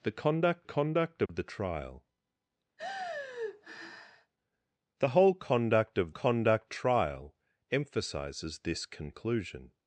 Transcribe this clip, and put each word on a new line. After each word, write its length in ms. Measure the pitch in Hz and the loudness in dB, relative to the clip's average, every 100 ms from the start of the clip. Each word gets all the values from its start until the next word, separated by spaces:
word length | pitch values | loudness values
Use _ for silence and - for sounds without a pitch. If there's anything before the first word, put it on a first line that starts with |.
THE 80 | 110 | -4
CONDUCT 560 | - 151 160 175 170 | 0 0 4 2 0
CONDUCT 580 | - - 151 160 165 - | -4 -2 2 2 0 0
OF 140 | 104 | -2
THE 80 | 85 | -2
TRIAL. 640 | - - 95 80 65 65 _ _ _ _ _ _ _ _ 679 784 719 605 523 494 440 392 - - 339 - - _ _ _ _ _ _ _ _ _ | -8 -6 -4 -4 -8 -14 _ _ _ _ _ _ _ _ -10 -8 -8 -8 -10 -6 -8 -8 -18 -18 -16 -18 -20 _ _ _ _ _ _ _ _ _
The 100 | 135 | 2
whole 260 | 147 196 | 6 6
conduct 640 | 185 - 123 113 110 107 - | 4 0 2 4 4 4 0
of 120 | 85 | -2
conduct 640 | - 127 120 113 110 | 0 0 4 4 2
trial 720 | _ - 131 120 80 67 73 _ _ _ _ | _ -4 2 2 2 -2 -14 _ _ _ _
emphasizes 880 | 135 147 117 - 73 71 69 82 80 | -4 -2 -4 -4 -6 -6 -6 -8 -6
this 260 | 85 80 | -4 -4
conclusion. 880 | - - 76 - 113 117 90 67 64 _ | -6 -10 -12 -6 -2 -2 -4 -12 -16 _